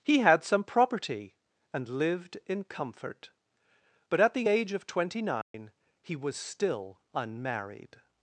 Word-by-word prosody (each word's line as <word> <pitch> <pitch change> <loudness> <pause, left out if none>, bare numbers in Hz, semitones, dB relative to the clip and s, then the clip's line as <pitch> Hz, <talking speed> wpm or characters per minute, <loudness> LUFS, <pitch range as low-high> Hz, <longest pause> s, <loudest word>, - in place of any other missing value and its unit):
He 295 -1 +6
had 160 -8 +8
some 200 +4 +3
property, 210 - +1 0.4
and 135 -5 -4
lived 165 +8 -2
in 195 +1 -3
comfort; 190 - -9 0.8
but - - +3
at 230 - +7
the 240 -5 +2
age 210 -1 +3
of 200 -1 -4
twenty 180 +5 -2
nine 110 - -5 0.3
he 170 - -6
was 140 -2 -5
still 95 - -3 0.2
unmarried. 115 -4 -6
175 Hz, 140 wpm, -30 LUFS, -, 0.8 s, had